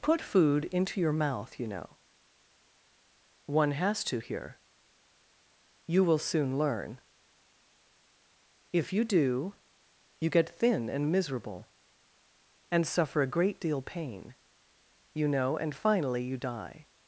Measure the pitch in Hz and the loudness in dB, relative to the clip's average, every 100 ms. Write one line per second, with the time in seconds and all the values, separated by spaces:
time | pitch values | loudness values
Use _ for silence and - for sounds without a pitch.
0 | - 320 - 196 151 147 147 180 185 - | 2 0 2 4 4 2 0 -2 -2 0
1 | 160 156 147 117 - - 113 95 80 - | 0 2 0 -2 -8 -8 -6 -6 -10 -18
2 | _ _ _ _ _ _ _ _ _ _ | _ _ _ _ _ _ _ _ _ _
3 | _ _ _ _ - 147 147 143 190 214 | _ _ _ _ -2 2 2 0 -2 -2
4 | - 117 - 101 71 - _ _ _ _ | -4 -6 -4 -8 -8 -16 _ _ _ _
5 | _ _ _ _ _ _ _ _ - 175 | _ _ _ _ _ _ _ _ 0 2
6 | 180 156 - 160 135 135 147 110 73 123 | 4 2 2 0 0 0 0 -2 -6 -12
7 | _ _ _ _ _ _ _ _ _ _ | _ _ _ _ _ _ _ _ _ _
8 | _ _ _ _ _ _ _ 175 139 190 | _ _ _ _ _ _ _ -2 0 -2
9 | 226 190 135 123 180 - _ _ _ _ | 2 2 2 0 -4 -10 _ _ _ _
10 | _ _ 160 170 165 - 233 170 113 139 | _ _ 2 2 2 0 2 2 0 -2
11 | 147 185 156 131 110 95 107 _ _ _ | 0 0 0 -6 -6 -10 -14 _ _ _
12 | _ _ _ _ _ _ _ 170 160 - | _ _ _ _ _ _ _ 0 2 0
13 | 156 156 135 165 190 190 160 143 - 175 | 0 0 0 2 0 0 -2 -2 -4 -8
14 | 151 98 - - _ _ _ _ _ _ | -6 -8 -14 -18 _ _ _ _ _ _
15 | _ 151 151 139 131 156 156 139 214 208 | _ -2 0 2 0 -2 -4 0 2 2
16 | 139 123 123 131 131 120 82 - - _ | 2 -2 -2 -4 -4 -6 -10 -14 -20 _